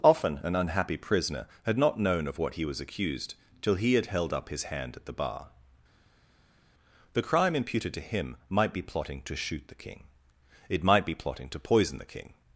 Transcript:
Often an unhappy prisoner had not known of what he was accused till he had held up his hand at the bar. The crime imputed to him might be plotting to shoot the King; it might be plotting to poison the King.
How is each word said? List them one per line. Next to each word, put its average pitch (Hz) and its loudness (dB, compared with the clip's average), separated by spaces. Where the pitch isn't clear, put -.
Often 95 6
an 87 -2
unhappy 87 0
prisoner 76 -2
had 113 0
not 143 2
known 87 2
of 69 -6
what 80 -2
he 82 -2
was 69 -4
accused 69 -6
till 101 2
he 117 2
had 117 2
held 87 -2
up 69 -4
his 73 -6
hand 64 -6
at - -16
the 69 -10
bar. 69 -6
The 123 0
crime 175 2
imputed 117 -2
to - -6
him 73 -4
might 107 2
be 90 -4
plotting 71 -6
to - -8
shoot 71 -6
the - -20
King; - -16
it 87 -2
might 98 6
be 82 -2
plotting 65 -6
to 71 -8
poison 98 4
the - -12
King. - -14